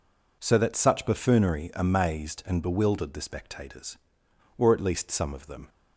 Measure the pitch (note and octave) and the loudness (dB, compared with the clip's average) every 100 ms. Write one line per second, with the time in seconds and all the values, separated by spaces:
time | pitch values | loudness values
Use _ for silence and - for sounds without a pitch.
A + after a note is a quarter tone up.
0 | _ _ _ _ - A#2 A2+ - C3 - | _ _ _ _ 2 2 2 2 2 2
1 | - A2 - A#2+ F#2+ D2+ E2 - F2+ F#2+ | -2 0 4 6 6 0 -6 -2 0 2
2 | F2 D#2 D#2 - - F2+ F2 F2+ G#2+ G2+ | 0 -4 -8 -12 -4 -2 -2 0 0 0
3 | D2+ D2 - D2+ - - C#2 - - - | -4 -8 -10 -12 -14 -16 -16 -14 -16 -18
4 | _ _ _ _ _ - A#2 A#2 F#2+ E2 | _ _ _ _ _ 2 4 4 2 -2
5 | - - D#2 C#2 - C2+ C2+ _ _ | -6 -6 -4 -6 -12 -16 -16 _ _